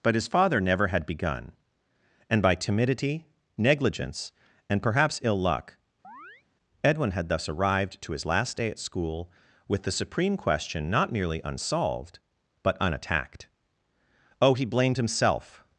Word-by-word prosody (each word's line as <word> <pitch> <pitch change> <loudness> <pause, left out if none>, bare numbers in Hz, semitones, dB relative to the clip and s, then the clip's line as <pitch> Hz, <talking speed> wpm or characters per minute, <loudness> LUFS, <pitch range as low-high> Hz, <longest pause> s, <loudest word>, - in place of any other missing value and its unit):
But 115 0 +4
his 115 0 0
father 175 - +4
never 95 +2 +3
had 85 -4 -1
begun; - - -5 0.8
and 110 -2 +4
by 95 -2 +5
timidity, 130 - 0 0.3
negligence, 125 +1 +1 0.4
and 100 0 +1
perhaps 150 +6 +3
ill 110 -5 +2
luck, 90 -1 -1 1.1
Edwin 145 -7 +3
had 85 -3 -4
thus 80 0 -1
arrived 95 +3 0
to - - -9
his - - -5
last - - 0
day - - -1
at - - -10
school 85 0 -5 0.4
with 100 -1 -1
the 95 - -2
supreme 185 - 0
question 75 - -2
not - - +2
merely 90 -7 -2
unsolved 65 -2 -3 0.4
but - - +2
unattacked. - - -2 0.9
Oh 135 +1 +8
he 135 +1 -1
blamed 125 +3 +2
himself! 115 -2 0
105 Hz, 140 wpm, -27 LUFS, 90-130 Hz, 1.1 s, Oh